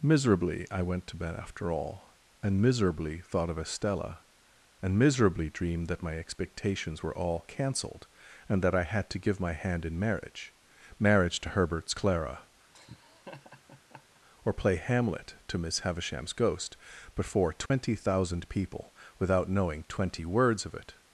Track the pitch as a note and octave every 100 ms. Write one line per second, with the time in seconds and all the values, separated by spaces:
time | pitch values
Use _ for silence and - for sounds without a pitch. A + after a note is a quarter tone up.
0 | C#3+ D#3 C3 F#2+ F2 E2+ F2+ G2 F2+ F2+
1 | - F2 E2+ E2+ - - E2+ D#2+ D2 F#2+
2 | - _ _ _ G#2 G2 A#2 B2 F#2+ D#2
3 | D#2+ E2 - F#2 E2+ D#2+ D#2 - G#2 F#2+
4 | - F2 _ _ _ _ _ _ F#2+ G2
5 | C#3+ C3 G#2 E2+ D#2 - F2 E2+ E2 E2+
6 | E2+ D#2+ - - F2+ - G#2 F#2+ - D#2
7 | D#2+ - F2 E2+ - - C3+ B2+ - -
8 | - - - - - G2 F2+ F2+ E2+ G#2
9 | - F#2+ G#2+ F#2 F2+ D#2+ F#2+ F2 D#2+ E2
10 | A2 G2 - - - _ _ - - -
11 | G#2 G#2 F2 - - - E2+ E2 - -
12 | G2+ F2 C#2 C2 - _ _ - - A2+
13 | - - - C#3 - - - - _ -
14 | _ _ _ - A2+ - G#2+ F2+ - B2
15 | A#2+ D#2+ - - - F2+ E2 - F#2+ E2+
16 | - C2 E2+ - A2+ D#2 - - - -
17 | - - - A2 E2+ - - C3+ - G#2+
18 | - F#2+ F2+ F2 - G#2 F#2 - - -
19 | - - F#2 F#2 F2+ G2 F2+ D2+ - -
20 | F#2 - E2 G2+ B2+ G#2+ E2 - - -
21 | _